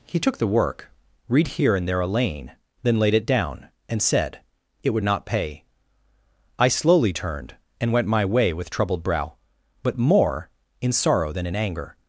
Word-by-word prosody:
He 170 Hz, -, -2 dB
took 270 Hz, +5 st, 0 dB
the 115 Hz, -, +1 dB
work, 115 Hz, +3 st, 0 dB, 0.4 s
Read 150 Hz, +7 st, +4 dB
here 110 Hz, -5 st, +2 dB
and 90 Hz, -2 st, -2 dB
there 90 Hz, 0 st, 0 dB
a 90 Hz, -, -1 dB
lane, 95 Hz, -, -2 dB, 0.3 s
then 120 Hz, -2 st, +2 dB
laid 105 Hz, -1 st, +3 dB
it 110 Hz, 0 st, +4 dB
down, -, -, -1 dB, 0.2 s
And 115 Hz, -2 st, -3 dB
said, -, -, +1 dB, 0.4 s
"It -, -, +1 dB
would 110 Hz, -2 st, -1 dB
not 100 Hz, -1 st, 0 dB
pay." 75 Hz, 0 st, -4 dB, 0.9 s
I 125 Hz, +1 st, +5 dB
slowly 155 Hz, -, +4 dB
turned, 75 Hz, -6 st, -7 dB, 0.2 s
And 115 Hz, 0 st, 0 dB
went 120 Hz, 0 st, +2 dB
my 110 Hz, -2 st, +2 dB
way 115 Hz, -1 st, +2 dB
with 85 Hz, +2 st, -8 dB
troubled 90 Hz, -3 st, -2 dB
brow, -, -, -3 dB, 0.5 s
"but -, -, -2 dB
more -, -, +3 dB, 0.3 s
In 125 Hz, 0 st, 0 dB
sorrow 80 Hz, -9 st, +2 dB
than 90 Hz, +1 st, -5 dB
in 85 Hz, -, -5 dB
anger." 105 Hz, -5 st, -4 dB
105 Hz, 185 wpm, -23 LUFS, 90-120 Hz, 0.9 s, I